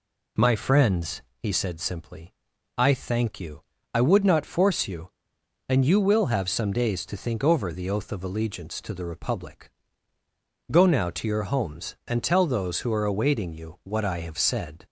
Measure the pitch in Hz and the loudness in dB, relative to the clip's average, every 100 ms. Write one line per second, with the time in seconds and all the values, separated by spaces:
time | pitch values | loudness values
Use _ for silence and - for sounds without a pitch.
0 | _ _ _ - 120 113 - 139 120 90 | _ _ _ 2 2 2 4 4 4 2
1 | 85 - _ _ 107 92 92 82 - 87 | -2 -8 _ _ -4 -2 -4 -4 -6 -6
2 | - 82 82 _ _ _ _ - 131 135 | -8 -16 -18 _ _ _ _ 0 0 0
3 | - 120 120 - 82 73 _ _ _ 117 | -2 0 0 -4 -10 -10 _ _ _ 0
4 | 131 196 190 160 - - 196 - - 82 | 4 4 4 2 0 2 2 2 -4 -6
5 | 82 _ _ _ _ _ - 131 131 202 | -10 _ _ _ _ _ 0 2 4 4
6 | 196 214 160 104 95 - 104 101 120 92 | 4 2 2 0 0 0 0 0 0 -2
7 | - 98 120 113 143 165 95 85 90 104 | -6 -6 -4 0 2 2 0 -2 -2 -2
8 | - 95 92 101 110 - 82 - - 90 | -2 -6 -4 -2 -2 -4 -10 -10 -8 -6
9 | 87 - - 110 92 - - _ _ _ | -6 -6 -4 -4 -6 -16 -20 _ _ _
10 | _ _ _ _ _ _ - 143 185 135 | _ _ _ _ _ _ 2 4 6 4
11 | 87 - 110 107 95 135 87 76 - - | 0 -2 -2 -2 -2 -2 -2 -6 -12 -14
12 | - 120 - 180 170 123 92 87 120 110 | -4 -2 2 2 2 0 0 -2 -2 0
13 | 104 98 131 127 87 80 80 - - 107 | 0 0 0 0 -2 -6 -12 -14 -4 -2
14 | 101 87 85 80 - 117 78 78 - | -2 -4 -6 -2 -2 -2 -6 -12 -20